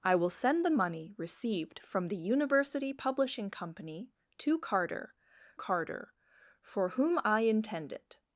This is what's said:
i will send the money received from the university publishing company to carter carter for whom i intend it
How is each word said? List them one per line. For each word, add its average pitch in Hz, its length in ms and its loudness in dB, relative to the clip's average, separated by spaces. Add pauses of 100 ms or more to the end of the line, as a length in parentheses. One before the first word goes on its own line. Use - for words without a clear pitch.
i 185 120 6
will 175 140 4
send 330 360 2
the 339 60 4
money 175 440 0
received 165 640 -4
from 180 280 -4
the 185 80 -2
university 277 760 0
publishing 269 580 -2
company 165 600 -10 (300)
to 311 180 2
carter - 560 -2 (400)
carter - 600 -4 (500)
for 185 280 -2
whom 320 340 2
i 214 160 4
intend 214 520 2
it - 280 -14 (160)